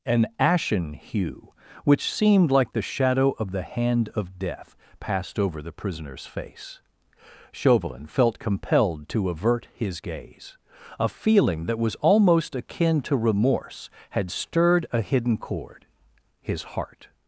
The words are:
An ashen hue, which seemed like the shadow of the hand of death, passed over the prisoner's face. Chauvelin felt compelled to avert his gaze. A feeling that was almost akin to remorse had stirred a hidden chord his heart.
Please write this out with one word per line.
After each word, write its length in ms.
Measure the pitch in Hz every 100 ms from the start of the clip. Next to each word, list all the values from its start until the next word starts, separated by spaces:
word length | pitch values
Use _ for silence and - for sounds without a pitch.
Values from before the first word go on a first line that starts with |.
An 200 | - 120 110 -
ashen 540 | 139 175 - 101 80
hue, 600 | 73 - 107 85 - - _ - -
which 280 | - 143 -
seemed 380 | - 214 202 160
like 240 | 135 127
the 80 | 117
shadow 540 | - - 131 127 135 -
of 140 | 98
the 100 | 92
hand 480 | 90 - 120 120 110
of 240 | - 92 92
death, 360 | 90 67 - _ _ -
passed 360 | - 95 - -
over 240 | 98 78
the 120 | 76
prisoner's 520 | - 101 82 73 64
face. 540 | - - 55 - - - _ _ _ _ - - -
Chauvelin 560 | - 139 120 85 64 76
felt 320 | - 120 -
compelled 720 | - 98 - 98 101 80 73
to 220 | 113 92
avert 380 | 80 107 120 -
his 280 | _ 104 90
gaze. 600 | 90 78 65 - - - _ - - -
A 100 | 113
feeling 580 | - 214 220 123 80 82
that 120 | 117
was 160 | 113 -
almost 600 | 156 214 196 170 - 131
akin 460 | - - 165 160
to 140 | - 131
remorse 720 | 113 101 123 117 - - - - -
had 200 | 113 90
stirred 560 | - - 170 170 175 165
a 80 | 120
hidden 380 | 104 131 117 110
chord 480 | - 87 62 - _ _ _ _ _ _
his 220 | - 90
heart. 460 | - - - - - _